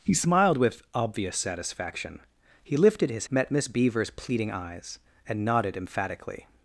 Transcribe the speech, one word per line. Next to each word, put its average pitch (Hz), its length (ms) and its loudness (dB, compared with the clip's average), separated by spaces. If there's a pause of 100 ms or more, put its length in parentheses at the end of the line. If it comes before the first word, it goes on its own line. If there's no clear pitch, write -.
He 202 100 2
smiled 175 440 4
with 123 240 2 (120)
obvious 110 440 -2
satisfaction. 87 840 -8 (420)
He 139 140 -2
lifted 202 320 6
his 113 200 -8
met 131 220 -2
Miss 139 180 0
Beaver's 117 420 2
pleading 110 400 -4
eyes, 90 480 -10 (280)
and 104 180 -2
nodded 110 320 0
emphatically. 92 720 -8 (180)